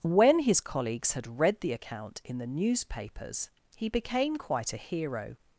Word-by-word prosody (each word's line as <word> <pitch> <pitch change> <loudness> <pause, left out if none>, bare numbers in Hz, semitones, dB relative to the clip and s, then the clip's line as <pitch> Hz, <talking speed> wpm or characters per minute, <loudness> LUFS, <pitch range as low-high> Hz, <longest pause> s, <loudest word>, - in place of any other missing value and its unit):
When 220 - +8
his 235 - +5
colleagues 120 -4 -1
had 120 -3 -9
read 190 +8 +3
the - - -1
account 110 -2 -10
in 125 0 -7
the 120 - -7
newspapers, 205 - -3 0.3
he 225 - -4
became 250 +6 0
quite - - -2
a - - -8
hero. 145 - -6
165 Hz, 160 wpm, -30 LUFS, -, 0.3 s, When